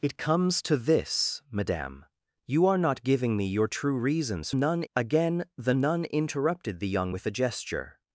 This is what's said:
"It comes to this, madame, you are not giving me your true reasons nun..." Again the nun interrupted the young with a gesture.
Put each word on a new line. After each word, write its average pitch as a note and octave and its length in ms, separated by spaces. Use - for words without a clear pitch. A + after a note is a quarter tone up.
"It C#3+ 160
comes F3+ 460
to D3+ 140
this, - 720
madame, D#2+ 540
you D#3 180
are F#3+ 120
not D#3 260
giving B2 340
me G2+ 80
your G2+ 220
true C#3 300
reasons B2 540
nun..." D#3 320
Again D#3+ 500
the B2 160
nun D3+ 320
interrupted D3 760
the G2+ 80
young F#2 280
with F#2 160
a A2+ 40
gesture. G2+ 720